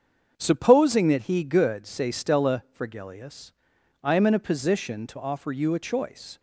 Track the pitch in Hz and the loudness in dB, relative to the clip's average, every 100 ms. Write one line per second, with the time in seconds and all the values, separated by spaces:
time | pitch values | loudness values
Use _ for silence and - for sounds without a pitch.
0 | _ _ _ _ - 156 - 269 302 226 | _ _ _ _ -2 2 8 8 8 2
1 | 170 139 110 180 143 165 139 104 101 - | 2 2 0 -4 0 0 0 -4 -12 -6
2 | 123 - - 147 139 127 _ _ 117 110 | -6 -4 -2 0 2 -2 _ _ -12 -10
3 | 95 95 135 - - _ _ _ _ _ | -14 -16 -18 -20 -20 _ _ _ _ _
4 | 139 170 208 220 - 151 139 196 - 107 | 0 2 4 2 0 -2 0 -2 -4 -10
5 | 113 131 135 143 156 131 151 165 - 247 | -10 -10 -8 -6 -8 -4 -2 -2 -4 -6
6 | - - - - | -6 -12 -20 -20